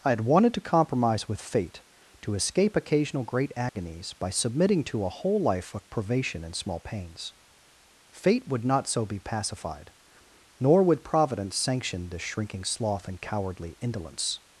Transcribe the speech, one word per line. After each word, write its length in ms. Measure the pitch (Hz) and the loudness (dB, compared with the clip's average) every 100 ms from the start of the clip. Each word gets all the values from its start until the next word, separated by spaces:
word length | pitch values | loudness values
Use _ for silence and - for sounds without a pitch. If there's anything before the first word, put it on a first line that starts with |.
I 60 | 143 | 2
had 120 | 117 | 2
wanted 340 | 113 165 233 | 6 6 6
to 60 | 220 | 2
compromise 680 | - 165 156 127 117 110 - | 2 4 4 4 4 2 -2
with 100 | 104 | -6
Fate: 440 | - 117 85 - _ _ - - | 0 0 0 -8 _ _ -20 -10
to 100 | - | -4
escape 420 | 101 - - 202 | -2 0 2 2
occasional 480 | 165 - 151 147 147 | 2 2 0 2 -2
great 280 | 117 123 139 | -2 -2 -2
agonies 580 | - 123 104 87 82 - | -2 -4 -4 -8 -8 -12
by 180 | - 92 | -6 -4
submitting 520 | - 120 127 190 190 | 0 0 2 2 2
to 200 | 127 117 | 0 -2
a 80 | 95 | -2
whole 260 | - 185 208 | -2 -2 2
life 360 | 143 92 - | 2 0 -2
of 120 | 104 - | -10 -6
privation 520 | - 98 127 131 - | -6 0 -2 -2 -6
and 120 | 82 | -8
small 240 | - - 85 | -8 -6 -6
pains. 540 | - 107 87 82 - - _ _ _ _ _ _ _ | -8 -10 -10 -12 -14 -16 _ _ _ _ _ _ _
Fate 360 | - 180 247 - | 0 2 2 0
would 180 | 123 | -2
not 220 | 123 135 - | 2 2 2
so 180 | 123 | -2
be 140 | 107 101 | -2 -6
pacified; 720 | - 113 101 - 82 73 - _ _ - - - _ _ | -4 -4 -4 -6 -8 -10 -14 _ _ -20 -20 -20 _ _
nor 220 | 131 180 | 6 6
would 220 | 180 151 | 6 4
Providence 520 | - 160 151 104 98 | 2 2 2 0 -4
sanction 540 | - - 127 - 90 90 | -2 0 -2 -2 -6 -6
this 140 | 87 | -8
shrinking 400 | - - 104 98 | -6 -4 -4 -4
sloth 440 | 92 - 110 98 - | -6 -2 0 -2 -6
and 140 | 92 | -10
cowardly 560 | - 104 95 90 85 - | -4 -4 -4 -6 -12 -6
indolence. 600 | 127 107 78 73 - - _ _ | -6 -6 -8 -6 -6 -6 _ _